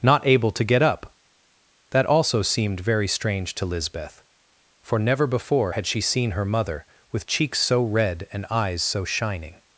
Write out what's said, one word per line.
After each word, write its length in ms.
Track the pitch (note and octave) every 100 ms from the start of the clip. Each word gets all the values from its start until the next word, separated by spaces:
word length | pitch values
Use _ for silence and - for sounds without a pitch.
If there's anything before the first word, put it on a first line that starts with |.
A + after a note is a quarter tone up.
Not 240 | A#2+ C#3+
able 260 | C#3 C3 A2+
to 120 | -
get 180 | A2 B2
up! 320 | D3+ F#2 - _ _ _ _ _ _ _ _
That 140 | C3+
also 360 | - D#3 - A2+
seemed 380 | G2 - G#2+ F#2
very 280 | G2 A2 G2+
strange 460 | - A2 G2 F2+
to 100 | -
Lisbeth, 580 | F#2 E2+ - E2+ D2+ - _ _ _ _ _ _
for 160 | - A2+
never 300 | A2 C3 C#3+
before 460 | B2 - C#3+ G2
had 160 | E2+ F#2+
she 140 | A2+
seen 320 | - - A#2+
her 120 | F2
mother 400 | G2+ A2+ F#2+ D2 - _ _
with 160 | G#2+ -
cheeks 320 | - D3+ -
so 240 | - B2
red 440 | A#2 A2 G#2 E2+ F#2+
and 140 | G2+ G2
eyes 320 | A2+ G2+ F2
so 220 | - G#2
shining. 560 | F#2 - A2 F#2 D2+ - _